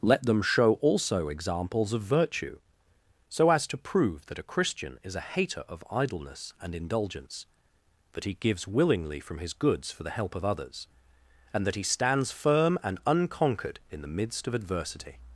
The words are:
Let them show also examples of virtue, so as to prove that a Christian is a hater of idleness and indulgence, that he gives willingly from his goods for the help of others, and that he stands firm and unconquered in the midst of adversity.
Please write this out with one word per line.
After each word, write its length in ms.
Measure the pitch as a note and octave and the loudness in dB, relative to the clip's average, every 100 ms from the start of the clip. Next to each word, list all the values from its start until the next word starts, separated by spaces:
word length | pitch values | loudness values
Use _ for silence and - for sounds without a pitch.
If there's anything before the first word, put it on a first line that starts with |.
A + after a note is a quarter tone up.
Let 220 | G2 C3+ | 6 4
them 160 | A2+ G#2+ | 4 2
show 380 | G2 - A#2 A2 | 4 6 6 6
also 480 | D3 G3 - G2 D2+ | 4 2 0 -2 -2
examples 640 | D2 F2 F2 F2+ A2+ G#2 | -4 -4 -2 -2 -2 0
of 80 | A#2 | -2
virtue, 560 | G2+ D3 E3 - - - _ _ _ _ _ _ _ | 2 2 2 -2 -8 -12 _ _ _ _ _ _ _
so 220 | - D#3+ | 4 6
as 160 | D#3+ - | 6 2
to 100 | C#3 | -8
prove 480 | - G3 B2 D2+ | 0 2 2 0
that 140 | - - | -10 -12
a 100 | - | -4
Christian 480 | - F#3 - C#2 B1+ | -2 0 -2 -10 -10
is 120 | F#2+ | -10
a 140 | F2+ - | -8 -4
hater 340 | F3+ F#3+ - - | -2 -2 -4 -10
of 140 | E2+ - | -12 -4
idleness 640 | A2+ C3+ F2 C#2 C2+ - - | -2 -2 -4 -8 -12 -16 -12
and 140 | E2+ | -10
indulgence, 720 | E2 E2+ A2+ G2+ - C2+ - - _ _ _ _ _ _ | -8 -2 0 0 -6 -12 -16 -16 _ _ _ _ _ _
that 100 | - | -6
he 100 | G2 | -6
gives 340 | F#2+ A2+ F#2+ - | 0 0 0 0
willingly 520 | A2+ E3+ G2+ D#2 D2 | 2 4 4 0 -6
from 180 | - D#2+ | -8 -8
his 160 | D#2+ | -8
goods 380 | - D3 E2 - | 0 2 2 -4
for 100 | - | -8
the 160 | D#2 - | -6 -4
help 160 | G2 | -4
of 100 | G#2 | -2
others, 440 | G2 F2 B1+ - - _ _ _ _ _ _ | -2 -2 -6 -12 -18 _ _ _ _ _ _
and 140 | G#2+ G2 | 0 0
that 80 | |
he 80 | G#2 | 0
stands 480 | F#2+ - B2+ C3+ B2+ | -2 0 2 2 0
firm 480 | - D3+ D3 E3 F3 | 0 2 4 4 2
and 140 | G#2 F#2+ | -2 -2
unconquered 720 | - E3 F3 - D3+ A2 - - _ | 2 2 0 2 2 2 -6 -10 _
in 100 | D2+ | -12
the 120 | D2 | -6
midst 340 | E2+ A2+ - - | -4 -2 -4 -4
of 80 | |
adversity. 640 | A#2 F#2 F2+ D#2 - - - - | -4 -2 -4 -4 -10 -14 -18 -20